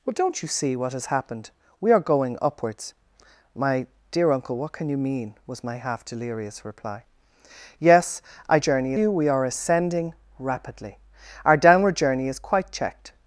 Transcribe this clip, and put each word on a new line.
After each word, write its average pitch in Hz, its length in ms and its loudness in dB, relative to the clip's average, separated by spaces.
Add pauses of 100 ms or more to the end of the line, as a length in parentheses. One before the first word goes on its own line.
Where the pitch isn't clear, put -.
"Well, 240 80 -4
don't 370 280 -2
you 165 60 -8
see 139 280 -2
what 127 180 -4
has 131 140 -8
happened? 120 440 -6 (280)
We 214 120 2
are 220 80 6
going 139 420 0
upwards." - 520 -4 (600)
"My 135 320 -2 (240)
dear 170 220 2
uncle, 131 260 -2
what 143 140 -8
can 156 180 -6
you 143 80 -2
mean?" 135 380 -4 (100)
was 127 180 -12
my 120 140 -8
half 120 260 -8
delirious 113 640 -10
reply. 107 400 -12 (760)
"Yes, 170 420 4 (280)
I 160 120 6
journey 131 340 0
you 214 160 0
we 156 160 2
are 135 160 2
ascending 170 680 -2 (240)
rapidly. 127 600 -10 (460)
Our 156 120 8
downward 180 400 6
journey 131 320 0
is 131 100 -6
quite - 340 -2
checked." - 400 -8 (160)